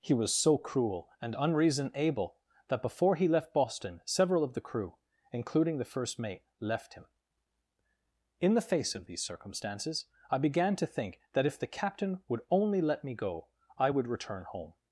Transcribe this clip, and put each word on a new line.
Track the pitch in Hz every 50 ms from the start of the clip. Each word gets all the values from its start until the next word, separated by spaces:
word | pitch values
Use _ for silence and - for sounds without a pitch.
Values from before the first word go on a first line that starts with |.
| -
He | - 147
was | 117 110 98 -
so | - - 160 151
cruel | 135 - - - 135 120 110 95 87 - _ _ _
and | - 117 110
unreason | 123 139 160 165 151 160 165 139 139 139 131 -
able | 139 151 160 143 110 92 - _ _ _ _ _ _ _ -
that | 135 123
before | - 120 - - 175 190 190
he | 151 185
left | 165 160 160 156 - _
Boston | 147 135 - - - - 95 87 87 _
several | - - - 190 180 185 165 151
of | 131 123
the | 117 -
crew, | - - 120 101 85 - _ _ _ _ _ _ _
including | - 120 117 - - 156 160 165 160
the | 135 117
first | - - 135 123 - -
mate, | - 117 107 92 - _ _ _ _
left | 107 107 110 113 - - -
him. | - - _ _ _ _ _ _ _ _ _ _ _ _ _ _ _ _ _ _ _ _ _ _ _ _ _ _ _
In | 175 185 220
the | 233 -
face | - 190 156 117 - -
of | 98 87
these | - 87 - -
circumstances | - 90 - - 101 92 - - 104 101 101 - 156 160 - - _ _ _ _ _
I | 123 135
began | 143 151 143 170 175 202 202
to | - 170
think | - - - 113 92 - _ _ _ -
that | 139 135
if | 147 - -
the | -
captain | - - - - 196 196 - 202 190 185 185 _
would | - 120 117 - _
only | 180 190 208 214 202 190
let | 165 151 147 - -
me | 135 123
go, | - 113 98 85 82 - _ _ _ _ _ -
I | - 131
would | 139 139 139 123
return | 120 120 107 - - 104 92 90
home. | - - 92 82 - - _ _ _